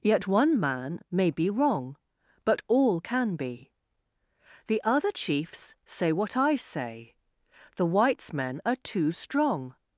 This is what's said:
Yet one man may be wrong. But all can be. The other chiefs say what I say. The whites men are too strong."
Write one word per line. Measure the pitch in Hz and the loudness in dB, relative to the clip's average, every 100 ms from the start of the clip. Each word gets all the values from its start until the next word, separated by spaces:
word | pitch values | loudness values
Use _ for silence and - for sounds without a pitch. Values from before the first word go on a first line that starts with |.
Yet | 208 214 - | 2 2 2
one | 196 302 277 | 2 4 2
man | 143 127 131 170 - | 0 -2 -6 -10 -4
may | 180 180 | 0 2
be | 156 175 | 2 -2
wrong. | 208 285 175 127 139 _ _ _ _ | 2 0 0 -6 -14 _ _ _ _
But | - - - | -2 -2 2
all | 247 269 170 | 4 4 0
can | - 247 233 | -2 -2 0
be. | 165 127 120 - _ _ _ _ _ _ _ _ - - | -2 -6 -8 -16 _ _ _ _ _ _ _ _ -20 -2
The | 220 | 0
other | 220 269 403 | 2 2 0
chiefs | - - 143 165 - - - | -2 -2 -2 -2 -12 -16 -20
say | - - 170 | -18 -2 0
what | 160 208 247 | 0 -2 0
I | 285 | 0
say. | 285 - 160 120 113 113 _ _ _ _ - - | 0 -4 -8 -8 -10 -18 _ _ _ _ -20 -18
The | - | -2
whites | 170 190 254 - - | 2 4 2 0 -6
men | 147 131 131 | -4 -4 -2
are | 226 254 | -4 -4
too | - 202 151 | -4 0 0
strong." | 170 - 285 302 165 127 - _ | -2 -4 0 0 0 -6 -14 _